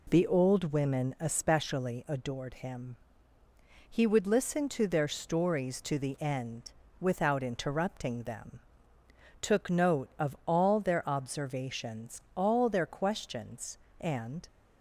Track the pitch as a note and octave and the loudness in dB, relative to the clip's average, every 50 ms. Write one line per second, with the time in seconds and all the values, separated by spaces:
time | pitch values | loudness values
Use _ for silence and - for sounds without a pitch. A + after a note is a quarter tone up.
0 | _ - - E3+ F#3 C#3+ D#3+ F3+ F3+ F#3+ G3+ F#3+ F3+ D3+ C#3+ D3 C#3+ C#3 C3+ C3 | _ 4 4 4 6 6 4 4 6 6 4 4 2 0 0 0 2 2 0 0
1 | B2+ C3 C3 _ D#3+ D3+ - - - - D#3+ D3+ - - - C3+ B2+ B2 A#2+ B2+ | 0 -2 -4 _ -4 -2 -2 0 2 2 2 2 2 -2 -4 -4 -4 -4 -6 -8
2 | - - D3+ C3 - C#3+ C3+ C3 C3 B2+ - - - C3 B2+ B2 B2 B2+ A#2+ - | -6 -6 -6 -6 -4 -6 -8 -6 -8 -10 -12 -10 -10 -10 -10 -10 -10 -12 -14 -16
3 | - _ _ _ _ _ _ _ - _ _ _ _ _ - - - - - - | -20 _ _ _ _ _ _ _ -20 _ _ _ _ _ -20 -20 -20 -6 2 2
4 | A3+ A3 G3+ A3 F3+ G3 G#3+ B3+ - - - D#4 C#4+ C4+ - - A3 F#3 E3+ D#3+ | 4 6 6 4 4 4 2 2 2 0 -2 -2 -2 -2 0 -2 0 2 2 2
5 | D3+ D3 - - - - E3 E3 E3+ F3+ E3+ C#3+ C3 C3 B2+ - - - D#3 C#3+ | 2 0 -2 -8 -6 -2 0 0 2 2 0 -2 -2 -4 -8 -8 -4 -4 -2 -2
6 | C#3 C3+ C3+ - D#3 D3 C#3+ C3 A#2+ A#2 A2+ A#2 - - - - - - - - | -2 -4 -4 -4 -2 -2 -2 -2 -4 -6 -10 -12 -16 -18 -20 -20 -20 -20 -14 -2
7 | E3+ F#3 F3+ - E3+ D3 C#3 C3+ C3 B2 A#2+ - - D3+ C#3 D#3 E3+ G3+ - - | 0 0 0 2 2 2 2 2 -2 -4 -4 -4 -4 -2 -2 0 -2 -2 -4 -6
8 | - B3+ A#3 A#3+ A#3 - A2+ G#2 - - - - - - - - - _ - - | -6 -4 -4 -4 -6 -8 -8 -10 -12 -16 -18 -18 -20 -20 -20 -20 -20 _ -20 -20
9 | _ - - - - - - - - - G#3+ G3 - - F3 F3 F3 F3+ E3 C#3 | _ -20 -20 -20 -20 -20 -14 -12 0 2 2 2 2 0 2 4 6 4 4 2
10 | B2+ - - - D#3 C#3 - - - - E3 E3+ F#3 G3 G#3 G#3+ G3 F#3 F3 E3+ | 0 -6 -4 -2 -2 -2 -2 -6 -2 0 2 4 4 4 4 4 2 2 0 0
11 | - D3 C#3+ C#3 C3 B2 - D#3 C#3+ C3 C3+ C3 C3 C3 - - - A#2 A2 A2 | 0 0 -2 -2 -4 -6 -6 -6 -4 -4 -4 -6 -6 -6 -6 -8 -8 -8 -8 -10
12 | A2+ - - - - - - F#3+ F#3 G#3 A3+ A#3+ B3 A#3 G3+ F#3 D#3 - - - | -12 -12 -14 -16 -18 -12 -4 0 2 2 4 4 2 2 2 0 0 -2 -2 -2
13 | F#3+ G3 G#3+ - - - - A#2+ G#2 G2+ A2 - - - - - - - - - | -2 -2 -2 -2 -8 -10 -10 -10 -10 -10 -12 -12 -12 -14 -14 -16 -20 -20 -16 -6
14 | - E3+ D3 A#2+ A2 A#2 C#3 F3 - - _ _ _ _ _ _ | -4 -4 -2 -2 -4 -6 -8 -10 -12 -14 _ _ _ _ _ _